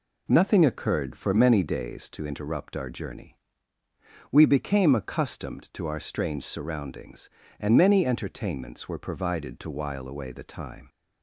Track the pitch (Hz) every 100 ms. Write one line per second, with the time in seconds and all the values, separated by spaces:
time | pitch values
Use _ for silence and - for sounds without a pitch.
0 | _ _ - 139 196 196 151 - - 82
1 | 65 - 104 101 127 110 76 71 60 53
2 | - - 76 71 76 76 - 76 65 62
3 | 76 57 - _ _ _ _ _ _ _
4 | _ - - 143 143 139 - 208 180 117
5 | - - 143 - 67 65 - - 82 76
6 | - - 90 73 - - 76 78 71 -
7 | - - - _ _ _ 104 120 190 202
8 | 131 120 98 - 104 69 60 57 - 82
9 | - 80 90 87 71 62 - 71 73 69
10 | 65 71 67 64 - - 69 57 64 _
11 | _ _